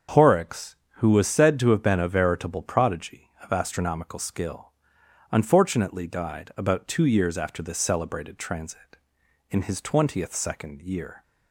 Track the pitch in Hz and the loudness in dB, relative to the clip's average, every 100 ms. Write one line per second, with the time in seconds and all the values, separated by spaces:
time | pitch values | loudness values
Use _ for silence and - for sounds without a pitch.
0 | - - 151 90 85 - - _ _ - | 4 6 8 6 -2 -14 -16 _ _ 0
1 | 110 107 98 - 156 143 123 107 104 92 | 4 4 4 4 4 4 2 2 2 0
2 | 87 95 90 87 87 87 - - 123 82 | 0 2 2 0 -4 -10 -2 0 0 -2
3 | - - _ _ - 92 - - 87 82 | -12 -20 _ _ -6 -4 -4 -4 -4 -4
4 | 82 - - - 82 62 - _ _ _ | -10 -10 -10 -6 -8 -8 -18 _ _ _
5 | _ _ _ 113 - 180 190 127 95 92 | _ _ _ 0 4 4 4 0 -2 -4
6 | 87 90 85 76 82 - 101 92 - - | -8 -6 -6 -10 -12 -6 -2 -2 -2 0
7 | 156 107 87 85 80 - 82 85 - 87 | 2 2 0 -2 -8 -8 -10 -6 -2 -2
8 | 80 82 76 - - 82 80 - _ _ | -4 -10 -12 -14 -10 -8 -10 -16 _ _
9 | _ _ _ _ _ 98 95 95 - 151 | _ _ _ _ _ -4 -4 -8 -2 0
10 | 147 95 82 - - - 78 71 90 92 | 0 -4 -6 -6 -8 -8 -12 -14 -8 -6
11 | 76 - _ _ _ | -8 -16 _ _ _